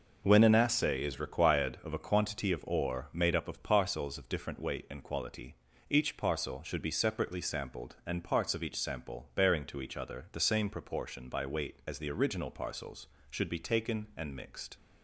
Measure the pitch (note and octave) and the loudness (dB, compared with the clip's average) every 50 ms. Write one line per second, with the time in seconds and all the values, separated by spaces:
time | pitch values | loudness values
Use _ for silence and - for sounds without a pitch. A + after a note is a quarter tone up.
0 | _ _ - _ - G2+ G#2 G#2+ A2+ A2 A2 A2+ A#2+ A2+ - - - D#2 C#2 C2 | _ _ -20 _ 6 8 10 10 10 10 8 8 6 4 2 2 2 2 2 0
1 | C#2+ C#2+ C2 B1+ C#2+ - - - E2+ D#2+ D2+ C#2+ C#2 C2+ B1+ - - D#2 D2+ D2+ | -2 -4 -2 -4 -6 -6 2 6 6 6 6 6 2 0 -4 -8 -8 -6 -6 -6
2 | - - G#2 G#2 G#2+ - G#2+ - - G2 F2 D#2 - - F2 E2 C#2+ C2 B1+ C2 | 0 2 2 2 2 2 -4 -4 0 0 0 -2 -2 -2 0 0 0 0 -2 -4
3 | C2+ C#2+ - E2+ F2 F2 E2 E2 - E2+ - - - - G#2+ G#2 F#2+ F#2 - D#2 | -6 -6 0 2 2 4 4 2 0 -2 -10 -10 0 4 4 4 4 2 -2 -4
4 | D2 C#2+ C#2 - C#2 - F#2 E2+ - - D2 - D#2 D#2+ C#2+ C#2 - - D2 C#2+ | -4 -4 -6 -10 -6 -4 -4 -4 -4 -6 -6 -4 -2 -2 -2 -4 -6 -10 -12 -12
5 | C2+ - D2+ C#2 B1+ A#1 - - A#1 C#2 D2+ _ _ _ _ - _ - - D3 | -6 -4 -4 -4 -4 -6 -10 -12 -12 -14 -14 _ _ _ _ -20 _ 0 0 0
6 | C#3+ - - - - F#2+ E2+ - - C#2 C2 C2+ - - - E2 - D#2+ - - | 0 0 -6 -2 0 0 0 0 -2 -6 -6 -8 -6 -6 -6 -4 -2 -2 -2 0
7 | - A2 - - G#2+ - F2+ F2+ - - - D2 C#2 B1+ - - A#1+ B1 - - | 0 0 0 0 -4 -2 -2 -6 -6 -4 -4 -4 -6 -6 -8 -10 -10 -10 -14 -12
8 | _ F2 F2 E2+ - - C#3 A#2+ G2 - - E2 E2 D2+ - - - D2+ C2+ B1 | _ -4 -4 -4 -2 0 0 0 0 0 -4 -4 -4 -6 -6 -6 -4 -4 -6 -6
9 | - A#1 A#1 B1 - - _ - F#2+ F#2+ F2 D2+ C#2+ - - C#2 C2 B1+ - C#2 | -8 -10 -10 -10 -12 -6 _ 4 4 4 4 2 0 -6 -6 -8 -6 -6 -6 -8
10 | C2 - - B1+ D2 - - E2 - - G#2+ A2 G#2+ G2 - E2+ - - D#2+ D2+ | -6 -6 -8 -10 -10 -10 -4 -2 0 2 2 2 0 0 -4 -6 -8 -4 -4 -4
11 | B1 - - - B1+ B1+ - C#2 C2+ C2+ C#2+ D#2 D2 C2 - - - - - - | -4 -4 -10 -12 -10 -6 -4 -4 -2 -2 -2 -2 -2 -4 -8 -10 -8 -8 -6 -4
12 | D#2 D2 D2 F2+ C3+ C3+ G#2 F2+ D#2 B1+ - - A#1 A1+ A#1 - G1+ G1+ G#1 - | -4 -4 0 0 0 0 0 -4 -4 -6 -4 -6 -6 -6 -6 -8 -10 -10 -12 -14
13 | - - - - - - - - G2+ D#2+ - D#2 - - A#2 A#2 A2 - A2+ G#2+ | -16 -18 -20 -20 -20 -12 -4 -4 -2 -2 -2 -6 -2 0 0 0 0 0 -4 -4
14 | G#2+ - - - E2 D2 C#2 B1+ - - - - - - - - - _ - - | -4 -8 -10 -8 -8 -6 -6 -8 -10 -12 -12 -14 -14 -14 -14 -20 -20 _ -20 -20